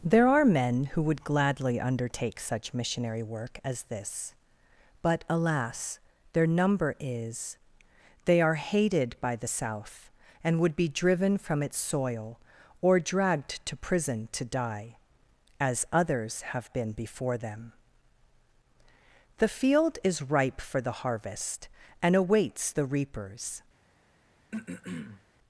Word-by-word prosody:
There 225 +8 +8
are 290 +3 +7
men 130 - +4
who 170 - +1
would 155 -2 0
gladly 140 -4 +1
undertake 125 -2 -3
such 115 -1 -5
missionary 120 -2 -3
work 115 +1 -9
as 130 -3 -5
this; 110 -3 -7 0.7
but, 165 -1 +2
alas! 160 -7 -1 0.3
their 165 -1 +5
number 175 -2 +3
is. 115 -4 -6 0.7
They 175 -1 +7
are 160 0 +5
hated 170 - +1
by 125 -1 -1
the 120 +1 -8
south, 110 -2 -5 0.3
and 165 0 +2
would 170 -1 +3
be 170 +2 +1
driven 185 +5 +3
from 155 -6 -2
its 140 - -4
soil, 115 -6 -2 0.4
or 185 0 +6
dragged 180 -3 0
to 150 - -4
prison 135 -13 -2
to 135 - -4
die, 115 -2 -5 0.6
as 130 -4 +2
others 140 -10 +1
have 125 -4 -6
been 115 -5 -4
before 120 +2 -4
them. 115 0 -10 1.6
The 220 -1 +4
field 290 +7 +3
is 155 -8 0
ripe 135 -4 +2
for 135 - -2
the 125 0 -6
harvest, 115 -4 -4 0.3
and 175 +1 +5
awaits 190 +1 +3
the 150 -2 0
reapers. 130 -6 -5
140 Hz, 125 wpm, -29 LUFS, 120-170 Hz, 1.6 s, There